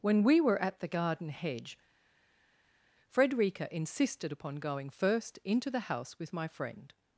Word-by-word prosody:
When 210 Hz, 0 st, +5 dB
we 300 Hz, +8 st, +8 dB
were 230 Hz, -10 st, +4 dB
at 190 Hz, 0 st, -2 dB
the 175 Hz, -, -5 dB
garden 170 Hz, -2 st, -2 dB
hedge, 145 Hz, -4 st, -6 dB, 1.3 s
Frederica 250 Hz, -10 st, +3 dB
insisted 165 Hz, -, -1 dB
upon 145 Hz, 0 st, -8 dB
going 140 Hz, -2 st, -5 dB
first 210 Hz, +8 st, 0 dB
into 245 Hz, +7 st, +1 dB
the 255 Hz, -4 st, -3 dB
house -, -, -5 dB
with 165 Hz, +1 st, -9 dB
my 160 Hz, -1 st, -3 dB
friend. 140 Hz, -7 st, -9 dB
180 Hz, 150 wpm, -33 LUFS, 155-220 Hz, 1.3 s, we